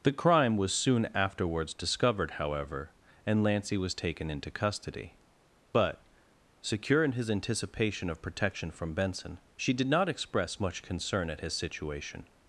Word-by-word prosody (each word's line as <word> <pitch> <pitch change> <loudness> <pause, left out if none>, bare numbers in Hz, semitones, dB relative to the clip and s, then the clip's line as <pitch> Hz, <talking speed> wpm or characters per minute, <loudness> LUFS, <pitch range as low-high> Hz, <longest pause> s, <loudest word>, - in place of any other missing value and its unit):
The 140 - +6
crime 145 -7 +6
was 95 -1 +1
soon 120 +2 +4
afterwards 90 -5 0
discovered, - - +2
however, 75 +1 -4 0.3
and 110 0 +3
Lancey 105 -1 +2
was 95 -1 -1
taken 80 -2 -4
into 70 -2 -7
custody; 105 0 -4 0.5
but, - - +2 0.6
secure 135 +9 +3
in 150 - +3
his 125 -2 -3
anticipation 105 -2 -1
of 80 -1 -6
protection 80 0 -3
from 80 -1 -7
Benson, 95 0 -3 0.2
she 130 - +1
did 130 +1 +1
not 165 +6 +4
express 155 - -2
much - - -3
concern 90 0 -2
at 75 - -7
his - - -4
situation. 75 -1 -5
100 Hz, 150 wpm, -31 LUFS, 80-115 Hz, 0.6 s, The